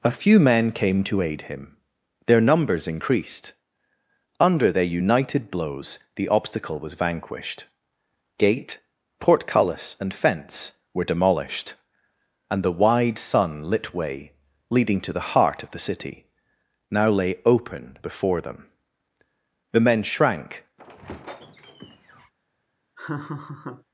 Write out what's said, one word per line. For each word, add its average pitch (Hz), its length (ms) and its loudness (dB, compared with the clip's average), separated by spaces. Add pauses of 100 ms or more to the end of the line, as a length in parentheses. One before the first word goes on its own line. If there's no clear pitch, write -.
A 123 80 2
few 208 280 6
men 117 320 4
came 98 320 0
to 98 180 -2
aid 78 220 -6
him; 69 340 -14 (480)
their 117 140 6
numbers 113 480 2
increased; 82 640 -4 (880)
under 156 320 4
their 87 260 0
united 113 540 0
blows 73 480 -8 (160)
the 95 140 -6
obstacle 104 500 -2
was 76 160 -10
vanquished, 80 720 -6 (720)
gate, 104 400 0 (400)
portcullis, - 840 2
and 95 140 -6
fence - 600 -2 (200)
were 90 100 -2
demolished; 85 680 0 (760)
and 98 140 -2
the 87 160 -2
wide 117 400 2
sun 85 420 0
lit 85 320 -4
way, 73 420 -8 (360)
leading 113 300 2
to 90 120 -6
the 85 220 -6
heart 92 300 2
of - 80 -18
the 85 100 -6
city, - 460 -6 (640)
now 107 180 2
lay 95 340 0
open 90 580 0
before 85 400 -4
them. - 240 -14 (1080)
The 113 80 4
men 113 240 4
shrank - 600 -2 (3250)